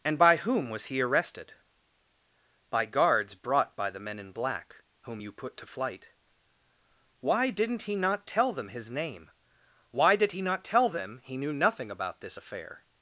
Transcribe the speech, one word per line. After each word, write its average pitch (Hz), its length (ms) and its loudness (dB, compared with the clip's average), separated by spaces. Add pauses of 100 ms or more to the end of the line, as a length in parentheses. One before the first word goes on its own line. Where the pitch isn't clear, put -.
"And 156 140 2
by 170 200 8
whom 175 320 0
was 110 160 -6
he 131 160 -2
arrested?" 127 520 0 (1160)
"By 113 160 2
Guards 113 500 2
brought 131 400 0
by 101 140 -2
the 95 100 -8
men 104 200 -8
in 98 120 -12
black 113 520 -6 (200)
whom 110 200 -10
you 104 120 -10
put - 240 -12
to - 100 -16
flight." 127 440 -8 (1080)
"Why 226 300 0
didn't 226 320 -2
he 208 120 -4
not 196 320 0
tell 240 260 2
them 117 160 -6
his 110 200 -10
name? 120 420 -6 (600)
Why 160 240 6
did 202 180 2
he 190 80 -6
not 185 220 -2
tell 240 260 4
them 117 340 -6
he 131 140 -8
knew 143 160 -2
nothing 139 380 0
about 92 300 -6
this - 160 -10
affair?" - 480 -12 (180)